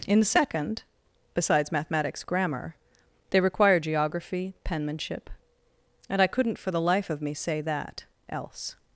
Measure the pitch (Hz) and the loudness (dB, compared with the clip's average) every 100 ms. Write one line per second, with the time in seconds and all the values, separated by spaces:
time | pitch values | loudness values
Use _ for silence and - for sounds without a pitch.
0 | - 208 214 359 294 160 147 220 - _ | 4 4 6 2 2 -2 -4 -6 -12 _
1 | _ _ _ - - 156 147 156 151 160 | _ _ _ -4 2 2 2 -4 -2 -2
2 | 143 - - 180 180 131 - - _ _ | -2 -8 -4 -2 -2 -4 -8 -14 _ _
3 | _ _ _ 190 180 - 202 180 156 156 | _ _ _ 2 2 4 6 6 2 0
4 | 151 170 - 180 185 - - 160 151 156 | 0 -2 -4 -6 -6 -6 -4 -2 -2 -4
5 | - 165 - - _ _ _ _ _ _ | -6 -8 -10 -16 _ _ _ _ _ _
6 | - 196 190 254 233 - - 170 170 190 | -4 2 4 4 0 -2 -2 0 2 2
7 | 190 147 147 151 - 156 151 147 - - | 0 -4 -4 -4 -4 -4 -2 -4 -6 -14
8 | - _ - 143 131 - - - _ | -20 _ -10 -8 -8 -12 -14 -14 _